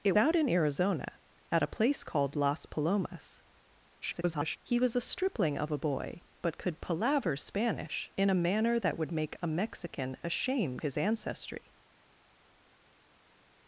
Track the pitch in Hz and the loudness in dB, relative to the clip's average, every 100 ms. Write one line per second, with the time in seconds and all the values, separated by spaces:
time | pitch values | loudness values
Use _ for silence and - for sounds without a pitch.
0 | 202 185 262 330 294 180 151 143 190 160 | 4 4 4 4 2 4 2 2 0 0
1 | - - _ _ _ 170 156 - 233 285 | -4 -10 _ _ _ 0 0 2 0 0
2 | - 151 139 143 143 151 - - 151 202 | -2 0 2 2 0 0 -4 -2 2 2
3 | - - - - - - _ _ _ _ | 0 -6 -14 -18 -20 -20 _ _ _ _
4 | - - 175 156 135 - - 240 247 240 | -10 -2 -2 0 -4 -6 -2 2 2 0
5 | - - 381 - 160 143 147 147 156 135 | -2 0 0 2 2 2 -2 0 0 -2
6 | - 175 - _ 170 - 185 156 - 170 | -4 -8 -16 _ -4 -2 -4 -4 -2 0
7 | 233 302 175 143 - 190 240 147 156 - | 2 2 0 -2 -2 0 0 0 -4 -8
8 | - - 196 185 170 208 226 233 185 - | -6 2 4 4 2 2 2 2 0 0
9 | 151 160 156 - 170 156 220 - - - | -2 -2 -2 -2 -2 0 -2 -4 -8 -6
10 | 131 131 170 - - 269 156 127 147 139 | -6 -4 -4 -4 -2 0 0 0 -2 0
11 | 180 220 - - - - - - _ _ | 0 0 -4 -6 -8 -10 -14 -20 _ _
12 | _ _ _ _ _ _ _ _ _ _ | _ _ _ _ _ _ _ _ _ _
13 | _ _ _ _ _ _ | _ _ _ _ _ _